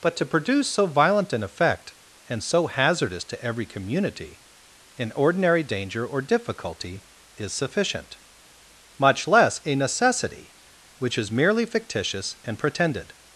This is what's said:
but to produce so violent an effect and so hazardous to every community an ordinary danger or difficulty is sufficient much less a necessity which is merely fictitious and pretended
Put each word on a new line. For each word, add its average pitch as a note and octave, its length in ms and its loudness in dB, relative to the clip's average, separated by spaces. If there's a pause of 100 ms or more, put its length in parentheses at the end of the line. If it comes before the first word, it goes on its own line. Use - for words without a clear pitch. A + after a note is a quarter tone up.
but E3+ 160 0
to D#3+ 80 0
produce B3 420 0
so G3+ 200 2
violent F3 440 4
an A2 120 -2
effect - 520 0 (320)
and A#2 160 -6
so E3+ 240 2
hazardous C3 580 0
to - 200 -10
every A2+ 200 -4
community G2+ 760 -6 (540)
an A2+ 160 -6
ordinary E3+ 520 2
danger A2+ 420 -4
or C3+ 160 -4
difficulty G2+ 800 -4 (320)
is G2+ 160 -8
sufficient - 680 -4 (800)
much C3+ 300 4
less F3+ 380 4
a C#3+ 100 0
necessity - 760 -2 (440)
which B2 200 -2
is G#2 140 -4
merely G3+ 360 2
fictitious A2+ 760 -4
and G#2+ 140 -6
pretended D3+ 560 0 (200)